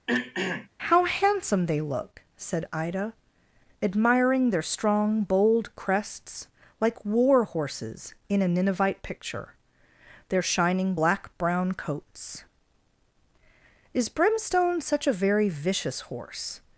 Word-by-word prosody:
'How 345 +1 +6
handsome 360 - +2
they 155 -3 0
look!' 150 -4 -6
said 165 +1 -4
Ida, 185 +7 -4 0.7
admiring 245 +5 +4
their 175 -7 0
strong, 210 +3 +1
bold 205 +4 +3
crests, 195 +1 -4 0.3
like 230 0 0
war 240 +3 +5
horses 140 - -7
in 200 0 +2
a 185 - +2
Ninevite 195 +2 +1
picture, - - -9 0.8
their 185 -1 +2
shining 185 +2 +1
black 170 +3 0
brown 180 +2 0
coats. 150 -5 -9 1.5
'Is 250 -3 +1
Brimstone 360 - +2
such 290 0 -1
a 280 - +3
very 205 +1 +2
vicious 180 +3 -2
horse?' - - -9
200 Hz, 105 wpm, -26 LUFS, 180-245 Hz, 1.5 s, How